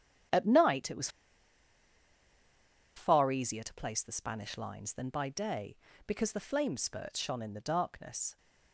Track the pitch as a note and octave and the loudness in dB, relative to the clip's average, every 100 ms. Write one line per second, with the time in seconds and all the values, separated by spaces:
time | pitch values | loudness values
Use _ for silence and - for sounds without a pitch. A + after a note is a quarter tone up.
0 | _ _ _ - G3+ C#4 E4 C#3 - - | _ _ _ 2 6 8 8 4 -4 -6
1 | - - _ _ _ _ _ _ _ _ | -6 -8 _ _ _ _ _ _ _ _
2 | _ _ _ _ _ _ _ _ _ - | _ _ _ _ _ _ _ _ _ -6
3 | - D#3 C3+ C3+ B2 A2 A2 - A#2+ A2 | 6 8 8 2 -2 -4 -8 -8 -6 -4
4 | - - A#2 A2 G#2 - G#2 G#2 G#2 - | -6 -8 -6 -6 -6 -6 -6 -6 -8 -6
5 | B2+ D3 C#3 C#3+ G#3+ C3 G2+ - - - | -4 -2 -4 -4 -2 -4 -6 -14 -20 -20
6 | - G3+ G#3+ G3+ - C#4+ C#4+ B2+ - G2+ | -8 -2 -2 -2 -2 0 0 -2 -4 -6
7 | - - - B2 A2 G#2 B2 E3+ - - | -6 -6 -4 -4 -4 -6 0 0 0 -4
8 | - - - - _ _ _ | -12 -8 -8 -10 _ _ _